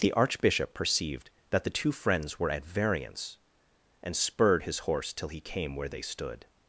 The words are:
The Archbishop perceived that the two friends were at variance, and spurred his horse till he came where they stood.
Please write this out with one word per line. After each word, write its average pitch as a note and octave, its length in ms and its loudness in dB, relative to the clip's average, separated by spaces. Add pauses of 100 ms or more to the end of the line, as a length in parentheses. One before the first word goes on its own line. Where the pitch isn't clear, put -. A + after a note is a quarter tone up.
The - 120 6
Archbishop A2+ 600 2
perceived D2+ 560 -2 (220)
that F#2+ 120 2
the - 60 -2
two - 220 0
friends F2 480 0
were E2+ 100 2
at C#2+ 160 -4
variance, E2 720 -2 (680)
and F2 120 -6
spurred F#2+ 480 4
his - 180 -6
horse - 320 -2
till - 160 -8
he D#2+ 120 -10
came D2+ 360 -6
where C#2+ 140 -4
they C2 120 -10
stood. - 440 -8 (220)